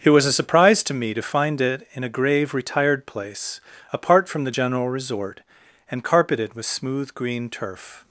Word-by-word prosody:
It - - +6
was 145 -1 +7
a 140 - +3
surprise 195 - +6
to 145 - -3
me 115 -4 -4
to 115 - -4
find 145 +3 -1
it 130 +1 -1
in 130 -3 -9
a 125 - -4
grave 140 +4 0
retired 140 +2 0
place, 100 0 -9 0.3
apart 185 +2 +4
from 150 -4 -4
the 130 - -3
general 125 0 -1
resort, 125 -7 -6 0.5
and 125 -1 -7
carpeted 140 -10 +2
with 115 -1 -9
smooth 135 +1 -5
green 120 -1 -5
turf. 95 -4 -11
130 Hz, 185 wpm, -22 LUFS, 120-145 Hz, 0.5 s, was